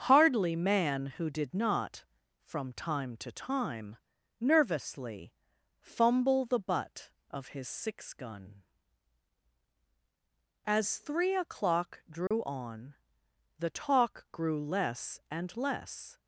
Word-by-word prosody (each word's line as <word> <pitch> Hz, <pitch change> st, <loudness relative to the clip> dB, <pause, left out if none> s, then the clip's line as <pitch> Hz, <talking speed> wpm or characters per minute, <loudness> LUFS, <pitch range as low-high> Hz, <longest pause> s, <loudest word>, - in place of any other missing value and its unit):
Hardly 260 Hz, -, +8 dB
man 165 Hz, -7 st, +2 dB
who 160 Hz, +4 st, -4 dB
did 150 Hz, -3 st, -4 dB
not, 215 Hz, +1 st, 0 dB, 0.4 s
from 130 Hz, -2 st, -6 dB
time 135 Hz, -4 st, -3 dB
to -, -, -8 dB
time, 120 Hz, -, -4 dB, 0.4 s
nervously 155 Hz, -, +2 dB, 0.5 s
fumble 255 Hz, +3 st, +4 dB
the 245 Hz, +1 st, +2 dB
butt 200 Hz, -, -4 dB, 0.2 s
of 135 Hz, -2 st, -8 dB
his 130 Hz, -4 st, -8 dB
six 220 Hz, -2 st, -6 dB
gun. 100 Hz, -5 st, -13 dB, 2.0 s
As 210 Hz, 0 st, +2 dB
three 350 Hz, +6 st, 0 dB
o'clock 180 Hz, -, 0 dB
drew 185 Hz, +8 st, -1 dB
on 125 Hz, 0 st, -8 dB, 0.6 s
the 170 Hz, 0 st, -1 dB
talk 250 Hz, -, +2 dB
grew 160 Hz, -2 st, -1 dB
less 150 Hz, -5 st, -2 dB
and 175 Hz, +7 st, -6 dB
less. 280 Hz, -, -4 dB
170 Hz, 105 wpm, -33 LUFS, -, 2.0 s, Hardly